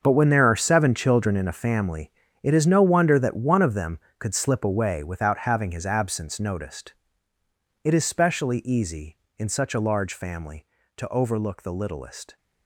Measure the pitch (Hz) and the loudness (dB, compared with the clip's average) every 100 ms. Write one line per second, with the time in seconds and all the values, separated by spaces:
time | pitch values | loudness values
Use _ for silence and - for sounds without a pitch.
0 | - 131 151 143 123 110 - 165 147 113 | 2 4 4 6 4 4 2 4 4 2
1 | 131 120 110 101 92 - 117 113 95 80 | 2 2 2 0 -2 -4 -4 -2 -2 -6
2 | 76 _ _ _ 139 160 156 190 190 175 | -12 _ _ _ 0 4 4 6 6 4
3 | 165 143 123 - 131 190 165 101 82 82 | 4 4 2 -2 0 4 2 0 -4 -8
4 | _ _ 107 - - 127 101 98 110 80 | _ _ -6 -4 -2 0 0 0 0 -2
5 | 76 92 104 101 - 113 98 85 92 107 | -6 -2 -2 -2 -2 -2 -2 -6 -4 -2
6 | 101 - 78 - 104 90 73 - - _ | -2 -6 -10 -6 -6 -6 -10 -16 -20 _
7 | _ _ _ _ _ _ _ _ 151 160 | _ _ _ _ _ _ _ _ 0 0
8 | - - 170 - 135 120 127 123 92 80 | 0 0 0 0 -2 -2 -2 -2 -2 -6
9 | 78 _ _ - 107 - 135 120 107 104 | -14 _ _ -8 -6 -4 -4 -2 0 0
10 | 95 - 90 85 78 76 _ _ _ - | -2 -8 -10 -8 -10 -14 _ _ _ -14
11 | - 123 120 113 107 92 92 90 104 76 | -6 -2 -2 -2 -4 -6 -8 -6 -6 -8
12 | 64 - - _ _ _ | -12 -16 -20 _ _ _